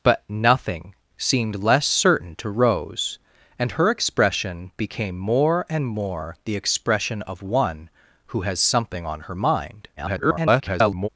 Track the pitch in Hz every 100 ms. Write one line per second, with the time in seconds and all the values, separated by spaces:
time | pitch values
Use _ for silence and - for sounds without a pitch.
0 | 127 117 - 107 113 131 - 85 90 -
1 | _ - - 127 110 101 104 135 - -
2 | 190 139 82 80 107 104 123 90 76 -
3 | - - _ _ _ - 127 - 185 233
4 | - - 101 - 98 87 92 - 107 -
5 | 101 90 101 123 151 170 - 156 131 107
6 | 101 85 80 - - 101 - - - 107
7 | - 104 - 92 95 123 107 80 82 _
8 | _ _ - 113 92 90 - 123 110 90
9 | 82 78 78 90 127 135 67 107 - -
10 | 85 95 151 165 165 123 - 90 92 90
11 | 101